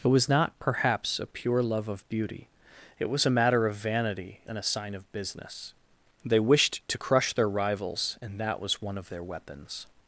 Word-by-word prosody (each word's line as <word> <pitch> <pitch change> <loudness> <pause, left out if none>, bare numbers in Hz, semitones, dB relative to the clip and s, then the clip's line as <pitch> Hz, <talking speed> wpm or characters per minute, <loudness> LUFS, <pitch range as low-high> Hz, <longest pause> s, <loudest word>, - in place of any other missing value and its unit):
It - - +2
was 130 0 +6
not 145 +3 +3
perhaps - - +1
a - - -6
pure 120 +1 -1
love 110 -2 -2
of 100 0 -8
beauty: 110 -2 -5 0.5
it - - -2
was 140 +2 +3
a - - +4
matter 120 -2 +4
of 105 - -3
vanity 105 -3 -3
and 115 - -8
a 100 - -8
sign 105 -1 -2
of 95 0 -15
business; 60 - -9 0.5
they 110 - +4
wished 140 +7 +4
to - - -1
crush 130 -1 +2
their 105 - +2
rivals, 100 -3 -2
and 105 -4 -11
that 110 0 -3
was 100 -1 -1
one 100 -2 -7
of 95 -2 -11
their 85 -1 -9
weapons. 80 -5 -11
105 Hz, 195 wpm, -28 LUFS, 100-120 Hz, 0.5 s, was